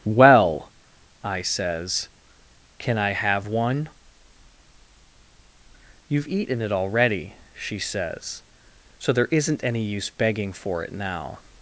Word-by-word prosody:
"Well," 130 +6 +8 0.5
I - - -4
says, 85 +1 -2 0.7
"can 120 -2 -1
I 100 -1 +1
have 100 0 0
one?" 120 +8 -1 2.2
"You've 145 0 -1
eaten 190 - -2
it 105 -1 -3
already," 100 +2 +1 0.2
she - - -7
says, - - -5 0.6
"so - - +1
there 120 0 +2
isn't 155 -2 +1
any 115 -2 -2
use 100 -2 -4
begging 110 -4 -1
for 85 -1 -5
it - - -12
now." 95 -4 -7
110 Hz, 115 wpm, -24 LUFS, 100-125 Hz, 2.2 s, Well